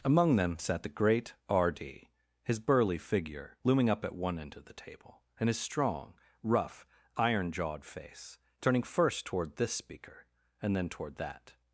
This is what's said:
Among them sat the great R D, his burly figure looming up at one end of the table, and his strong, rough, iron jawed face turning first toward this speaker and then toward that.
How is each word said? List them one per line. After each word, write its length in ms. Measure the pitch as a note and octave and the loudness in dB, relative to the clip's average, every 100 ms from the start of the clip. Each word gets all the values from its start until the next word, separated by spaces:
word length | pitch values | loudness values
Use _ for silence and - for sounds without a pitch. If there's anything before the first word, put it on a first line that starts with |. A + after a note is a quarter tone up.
Among 320 | - D#3+ E3+ | 4 4 6
them 220 | A2+ F2+ E2 | 4 2 -2
sat 260 | - E2+ | -4 -4
the 60 | - | -6
great 460 | - G#2+ A2+ - - - | 0 2 2 -2 -20 0
R 240 | F#2+ F2 | 2 2
D, 380 | E2 C#2 C2+ - _ _ _ | 0 -12 -16 -20 _ _ _
his 160 | - A2 | -4 -2
burly 380 | B2+ C3 G#2+ E2+ | 2 4 4 0
figure 600 | - G#2 D#2 D2 D2 _ | 0 -2 -2 -12 -14 _
looming 260 | B2 C3+ A#2+ | 2 4 4
up 140 | G#2 | 2
at 120 | F2+ E2+ | -2 -4
one 220 | F2+ E2+ | -4 -4
end 180 | D2 - | -8 -14
of 100 | - | -18
the 80 | |
table, 480 | - - - - - _ _ | -18 -18 -18 -20 -20 _ _
and 100 | A#2 | -2
his 120 | A2+ | -2
strong, 540 | - - C3+ D2+ - - _ _ | -6 -2 -2 -2 -10 -20 _ _
rough, 440 | A2 A2+ D#2+ - - _ _ - | 0 0 0 -10 -20 _ _ 0
iron 360 | A#2 A2 F2 | 2 2 -2
jawed 320 | D#2+ D#2+ D2+ | -2 -4 -6
face 540 | - D#2 D2 - - - _ _ | -12 -16 -16 -18 -20 -20 _ _
turning 220 | C3 B2+ | 0 0
first 440 | - - D#3+ - - | 0 2 2 0 -6
toward 300 | F#2 E2 - | -4 -4 -4
this 160 | A#2+ | -4
speaker 540 | - - C#2 - - _ _ _ _ | -4 -12 -18 -18 -20 _ _ _ _
and 140 | G#2+ G2 | -2 0
then 140 | F2 | -2
toward 260 | - D2+ C#2 | -6 -10 -6
that. 380 | D2 - - _ _ | -8 -8 -20 _ _